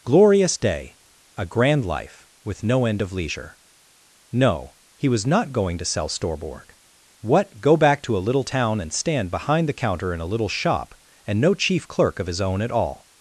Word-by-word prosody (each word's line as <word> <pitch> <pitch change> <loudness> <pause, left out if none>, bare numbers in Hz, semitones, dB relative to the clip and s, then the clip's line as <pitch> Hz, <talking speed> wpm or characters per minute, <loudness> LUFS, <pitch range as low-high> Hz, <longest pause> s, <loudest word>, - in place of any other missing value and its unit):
Glorious 190 - +6
day - - -3 0.4
a - - -4
grand 125 - +2
life, - - -8 0.2
with - - -9
no 125 +3 +2
end 110 -1 -1
of 100 -2 -8
leisure. 90 -5 -7 0.7
No, 120 -6 +1 0.2
he - - -1
was 120 -3 0
not 140 - +2
going 95 -8 -2
to 85 - -9
sell - - -1
Storborg. - - -6 0.5
What, 105 - +1
go 155 +8 +6
back 145 -3 +5
to 115 -5 -1
a - - -1
little 125 +8 0
town 120 -5 -1
and 80 -5 -8
stand 140 - -1
behind 155 - 0
the 145 - -1
counter 100 -8 -3
in 85 - -7
a - - -7
little 110 +5 -2
shop, 85 - -2 0.3
and 105 +1 -1
no 180 +5 +5
chief 185 -4 0
clerk - - 0
of 100 - -5
his 90 +3 -3
own 95 +1 -2
at 115 - -3
all? 115 -2 -3
115 Hz, 195 wpm, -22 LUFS, 100-145 Hz, 0.7 s, Glorious